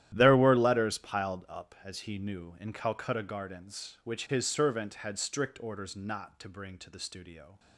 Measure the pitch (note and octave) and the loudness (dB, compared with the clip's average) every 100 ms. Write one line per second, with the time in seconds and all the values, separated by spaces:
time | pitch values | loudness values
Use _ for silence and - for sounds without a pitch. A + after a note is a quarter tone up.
0 | _ G#2 B2+ C3 C3 B2 A#2+ A#2+ A2 - | _ 6 8 10 8 8 6 6 2 -2
1 | - G2+ G2 F#2 F2+ E2+ - - G2 F#2 | -4 -2 -2 -6 -10 -14 -14 -16 -14 -12
2 | - G2+ G2+ F#2+ E2+ E2+ G#2+ G#2+ A2+ G#2+ | -8 -6 -6 -6 -10 -10 -10 -2 -2 -2
3 | - A2+ G2+ G#2 G2 F#2 G2 - - - | -4 -4 -4 -8 -8 -12 -14 -14 -16 -14
4 | - A2+ - C3+ A#2+ - D3+ A2+ G#2 - | -8 -8 -2 -2 0 2 2 2 -6 -8
5 | G#2+ G2+ - C#3+ C3+ - A2+ G2+ G2 G2+ | -8 -6 -6 -4 -6 -6 -10 -8 -10 -10
6 | G2+ G#2 F2+ _ - F#2+ G2 F#2 - F#2 | -8 -8 -10 _ -16 -14 -14 -14 -16 -12
7 | - F#2 F2 E2 D2 G2 _ | -12 -12 -16 -18 -20 -20 _